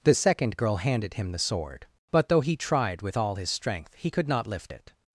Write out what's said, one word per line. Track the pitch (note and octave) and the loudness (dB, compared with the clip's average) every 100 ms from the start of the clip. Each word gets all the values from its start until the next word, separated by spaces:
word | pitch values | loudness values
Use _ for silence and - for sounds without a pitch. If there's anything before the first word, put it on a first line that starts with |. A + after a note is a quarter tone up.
The | D3+ | 6
second | C3+ G3 F3 B2 - | 4 4 2 -2 0
girl | A2+ G2+ | -2 0
handed | C#3 B2 G2+ | 0 0 -2
him | - F#2 | -6 -6
the | F2 | -4
sword, | - F#2 D2+ C#2 - _ _ | -2 -2 -6 -12 -18 _ _
but | E3 - | 2 6
though | E3 | 4
he | C#3+ | 4
tried | D#3+ - D3 A2 F2+ | -4 0 0 0 -2
with | G2 | -4
all | A#2 G#2+ | 0 0
his | G2 F2+ | -2 -4
strength | - B2+ F2+ D#2 | -4 -4 -6 -8
he | - E3+ | -8 -2
could | F3+ D3 | -2 0
not | B2+ A2+ | -2 -2
lift | F#2+ - | -8 -8
it. | B1 - _ _ | -18 -18 _ _